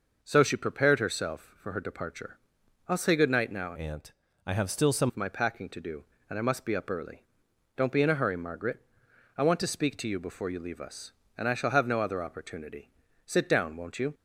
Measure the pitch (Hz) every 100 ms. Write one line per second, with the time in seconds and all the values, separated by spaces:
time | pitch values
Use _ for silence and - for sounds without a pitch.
0 | _ _ - 147 131 123 110 - 143 135
1 | 101 - 90 78 - _ 104 95 87 -
2 | 85 - - - _ _ _ _ - 180
3 | - 160 147 127 113 98 90 82 80 76
4 | - _ _ _ - 98 95 - 147 135
5 | 131 107 98 - 117 - 98 87 85 76
6 | - _ _ 104 117 131 - 101 - 90
7 | 73 73 _ _ _ _ _ - 131 143
8 | 147 147 120 87 85 82 107 - _ _
9 | _ _ _ - 147 175 180 - 147 -
10 | 117 95 85 - 95 90 87 80 67 -
11 | - _ _ - 113 123 127 139 123 117
12 | 101 95 82 - - 87 76 73 - _
13 | _ _ - 180 - 139 82 80 87 -
14 | 135 147